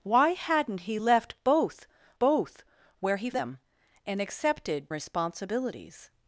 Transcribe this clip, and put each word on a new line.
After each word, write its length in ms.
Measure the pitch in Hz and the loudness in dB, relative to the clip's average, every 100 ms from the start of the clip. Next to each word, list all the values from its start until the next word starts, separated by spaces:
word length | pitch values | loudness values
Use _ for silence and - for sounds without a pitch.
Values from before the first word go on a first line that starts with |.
Why 260 | 196 240 302 | 4 4 4
hadn't 520 | 359 - 311 285 190 | 2 0 0 0 -6
he 160 | 185 214 | -6 -2
left 380 | 226 233 - - | 4 2 2 -2
both 440 | 254 311 262 - - _ _ _ | 2 2 2 -4 -20 _ _ _
both 460 | 254 294 165 - _ _ _ _ | 2 2 0 -10 _ _ _ _
where 160 | 190 196 | -2 -2
he 140 | 240 | -2
them 240 | - 123 131 _ _ _ _ - | -4 -6 -10 _ _ _ _ -8
and 160 | 196 | -4
accepted 680 | 202 - 302 294 - 147 139 | -6 -2 -2 0 -4 -6 -4
responsibilities? 1200 | 151 - 175 170 - 190 226 254 110 82 - - _ | -10 -4 -2 -2 -4 -6 -4 -4 -8 -16 -20 -20 _